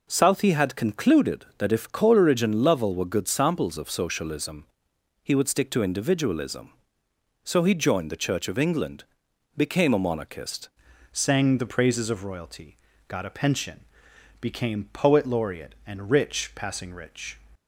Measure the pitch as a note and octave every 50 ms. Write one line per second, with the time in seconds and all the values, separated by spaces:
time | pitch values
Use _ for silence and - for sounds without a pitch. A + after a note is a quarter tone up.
0 | _ _ - - F3 F#3 G3 - - G3+ E3 D3 D3 C3 - - B2 G#2+ - -
1 | - A#3+ D#4 D4+ - A2 D2+ - - - _ _ G#2 G2 A2 A2+ - - - -
2 | G3+ A3 A#3 G#3 F3+ D#3 C3+ A#2 A#2 A2 G#2+ G#2+ B2 D#3+ E3 C3 A2+ G2+ F2+ F2+
3 | F2+ F2+ G2+ G#2+ F#2 - - - C3+ D#3 F3 E3 C#3 F2 D#2+ D#2 D2 - - -
4 | F2+ E2 - - E2+ D#2+ D#2 D2+ - - D#2 D2 - _ _ _ _ _ _ _
5 | _ _ _ _ _ - C#3+ C3+ C3+ - - - C3 - - C3 G#2 F#2 F2+ G2
6 | A2 D3+ F#3+ E3 D#3+ A2+ E2+ D#2 C#2+ C#2 - B1+ A#1+ - _ _ _ _ _ _
7 | _ _ _ _ _ _ _ _ _ - - F3+ E3+ F#3+ G#3 D#3 - D3+ A2 F#2
8 | D#2+ D2+ D#2+ - - - G2 F2 - - F#2 A#2 D3 F3 E3+ C#3+ F2 C#2+ C#2+ -
9 | - _ _ _ _ _ _ _ _ _ _ - D3 - - F3 F3+ C#3+ A#2+ F#2+
10 | F#2 F2 E2 D2+ C#2 _ - - C2 - - - - - _ _ _ - - _
11 | - _ _ - - - C#3 C3+ C3+ C3+ C3 A#2+ B2+ - - - B2 B2+ A#2 A#2
12 | A2+ G#2+ A#2 F#2+ G2 G2+ F#2+ F2+ E2 - - - E2 C#2+ _ _ _ _ _ _
13 | _ _ G2+ F#2 F#2+ F#2+ _ - - C#3+ C#3 - - F2+ D#2 - - _ _ _
14 | _ _ _ - - _ _ _ - A#2 - - B2+ A#2 G#2+ G#2 F#2+ - _ -
15 | - C#3+ C#3+ D3 - C3 B2 A#2 A2 G2+ F2+ E2 D2+ - - - - G#2 G2+ G2
16 | G2+ G2+ C3 C#3+ B2 - - - - - - - - G2 - - F#2 F2+ F2+ F2
17 | D#2+ - _ - - - - - - - - _ _